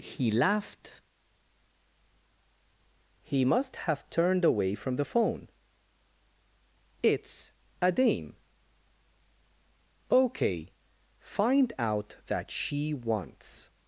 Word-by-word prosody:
He 120 -4 -2
laughed. 205 - 0 2.2
He 135 -2 +1
must 255 - +2
have 155 -5 -2
turned 180 +1 +2
away 100 -8 +3
from 130 +3 -4
the 145 - 0
'phone. 230 +9 0 1.5
"It's - - 0 0.3
a 180 +1 +5
dame." 255 +8 +1 1.7
"Okay, 95 - +2 0.5
find 245 +4 +2
out 105 -3 -2
that - - -3
she 145 +1 -2
wants." 115 -7 -4
145 Hz, 80 wpm, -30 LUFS, -, 2.2 s, a